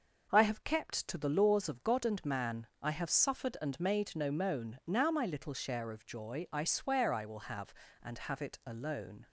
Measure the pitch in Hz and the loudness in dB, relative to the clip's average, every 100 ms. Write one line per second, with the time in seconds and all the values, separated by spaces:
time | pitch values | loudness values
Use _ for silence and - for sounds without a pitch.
0 | _ _ _ 202 214 214 - 311 - - | _ _ _ 6 6 2 0 0 0 -6
1 | - 156 143 160 208 208 196 123 - 254 | -4 -2 2 6 6 4 0 -2 0 2
2 | 233 202 147 135 120 113 117 _ 147 151 | 2 0 0 0 0 -4 -8 _ -4 -2
3 | 175 - - 262 262 - 147 135 180 208 | 0 2 2 0 -4 -2 -4 0 0 2
4 | 202 160 143 151 190 139 113 120 - 208 | 0 -2 0 0 0 0 -4 -8 -2 2
5 | 311 311 220 - - 135 - 120 117 110 | 2 2 0 -2 -4 -6 -4 -4 -4 -8
6 | - 117 107 135 180 147 165 - - 269 | -10 -8 -6 -6 -4 -4 -2 -2 0 2
7 | 214 117 107 107 - 104 101 - - - | 2 0 -2 -8 -6 -6 -6 -12 -20 -12
8 | 120 120 - 139 139 - - 117 143 135 | -10 -8 -4 -4 -4 -6 -10 -6 -4 -4
9 | 98 104 110 | -6 -12 -16